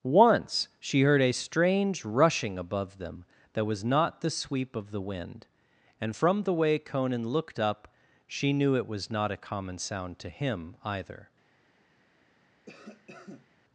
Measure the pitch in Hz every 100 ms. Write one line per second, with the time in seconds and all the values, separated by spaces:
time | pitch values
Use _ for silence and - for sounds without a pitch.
0 | 127 165 233 135 - - - _ - 139
1 | 139 143 127 120 - 160 175 196 196 180
2 | 110 113 160 - 110 92 87 101 98 95
3 | 85 87 - _ _ - 107 104 110 139
4 | 165 - 160 - - 135 127 110 104 104
5 | 95 92 87 95 - _ _ _ _ _
6 | 110 110 165 202 196 170 156 151 - 139
7 | 131 120 113 147 156 - 107 104 - _
8 | _ _ _ - 143 143 139 131 101 104
9 | 92 110 104 98 - 104 95 90 - 101
10 | 90 87 92 - 143 98 80 - 107 101
11 | 87 - - _ _ _ _ _ _ _
12 | _ _ _ _ _ _ - - - 208
13 | - - - 135 _ _ _